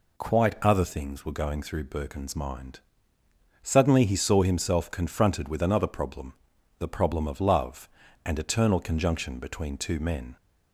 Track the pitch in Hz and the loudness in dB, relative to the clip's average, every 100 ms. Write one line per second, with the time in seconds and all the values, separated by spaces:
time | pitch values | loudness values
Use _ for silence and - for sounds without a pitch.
0 | _ _ - 113 110 - 104 98 85 - | _ _ 0 2 2 2 2 4 2 -2
1 | 69 71 78 73 76 76 - 78 67 76 | -8 -8 -8 -4 -4 -4 -6 -8 -6 -8
2 | 69 71 67 78 69 64 65 - _ _ | -8 -10 -8 -6 -6 -8 -14 -18 _ _
3 | _ _ _ _ _ _ - 135 135 131 | _ _ _ _ _ _ 4 4 6 6
4 | 107 95 - 98 92 87 - 87 - - | 4 2 4 4 6 2 0 0 -2 -6
5 | 87 - 107 82 71 76 85 104 90 - | -6 2 2 2 -6 -2 0 0 0 -4
6 | 69 69 67 - _ _ _ _ 82 - | -8 -8 -14 -18 _ _ _ _ -10 0
7 | 87 78 76 69 98 87 64 - - _ | 0 2 -4 0 2 2 0 -12 -20 _
8 | - _ - 76 - 113 113 92 - 80 | -20 _ -6 -4 -2 0 2 2 0 0
9 | 85 82 - 64 - - 76 69 - 82 | 0 -2 -6 -10 -12 -8 -8 -6 -4 -4
10 | 82 80 62 64 _ _ _ | -2 -4 -8 -18 _ _ _